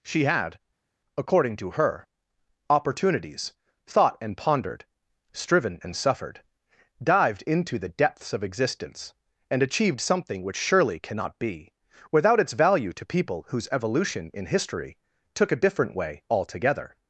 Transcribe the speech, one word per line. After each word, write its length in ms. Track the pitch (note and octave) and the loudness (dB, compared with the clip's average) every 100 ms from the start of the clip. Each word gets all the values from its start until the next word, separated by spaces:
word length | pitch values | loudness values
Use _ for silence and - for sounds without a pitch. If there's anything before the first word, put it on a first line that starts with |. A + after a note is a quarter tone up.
She 200 | - D#3+ | -2 0
had, 360 | C#3 C3+ E2+ - _ _ _ _ _ - | 2 0 -4 -10 _ _ _ _ _ -8
according 400 | C#3 F#3 B2+ G#2 | 2 2 2 -2
to 140 | F#2 | -6
her 340 | D3+ C#3+ E2+ - _ _ _ _ _ _ | 0 0 -2 -16 _ _ _ _ _ _
opportunities, 840 | D3 D3 C3 F#3+ C#3+ E2 - - _ _ _ | 2 2 0 0 0 -4 -12 -14 _ _ _
thought 320 | _ A3 E3 - | _ 4 4 2
and 160 | A2 G2+ | -8 -4
pondered, 480 | - C#3+ F#2 - - _ _ _ _ | 0 0 -2 -10 -16 _ _ _ _
striven 480 | - - F3 A2+ E2+ | -14 2 2 2 -6
and 120 | F2+ | -10
suffered, 480 | F2 C3+ B2+ C2+ - _ _ _ _ _ _ | -2 -2 -2 -6 -14 _ _ _ _ _ _
dived 400 | B2 F#3+ D3 G2+ | 2 4 2 0
into 360 | - D#3+ F3 A#2+ | -2 -2 -2 -6
the 100 | F2+ | -8
depths 440 | - C#3+ - - | 0 0 0 -8
of 100 | A2+ | -6
existence, 680 | G2 F#2+ C3 - D2 - - _ _ _ _ | -6 -2 -4 -4 -12 -14 -20 _ _ _ _
and 120 | C3 | 0
achieved 380 | C3 - G#3+ B2+ | 0 2 0 0
something 420 | - F#3 - G2 | -2 -2 -2 -8
which 140 | F#2 - | -6 -6
surely 440 | - F#3+ C3+ E2 | 2 2 2 -2
cannot 380 | - A2 F2+ _ | -8 -8 -8 _
be 320 | A#2 E2 D2+ _ _ _ - | -6 -6 -16 _ _ _ 0
without 280 | D#3 G3 A#3 | 6 6 6
its 120 | E3+ | 2
value 400 | A2+ E3 F#3+ G2 | 4 4 4 0
to 120 | - | -8
people 400 | - F3 F3 F2 - | -2 -2 -2 -6 -4
whose 200 | A#2+ - | -6 -2
evolution 580 | C3+ A2+ B2+ G3 - E2 | -4 0 0 -2 -4 -8
in 140 | G2+ F#2+ | -10 -2
history 500 | F#3 - F#2 C#2 - _ _ _ | -2 -2 -8 -8 -14 _ _ _
took 160 | - G3+ | -2 0
a 100 | C#3 | 4
different 360 | F#3+ - A2+ F#2 | 2 2 -2 -2
way 260 | D#2+ D2+ _ | -6 -8 _
altogether. 640 | G#2+ F2 F#2 A#2+ C#3+ B1 _ | -2 -2 -2 -2 -2 -8 _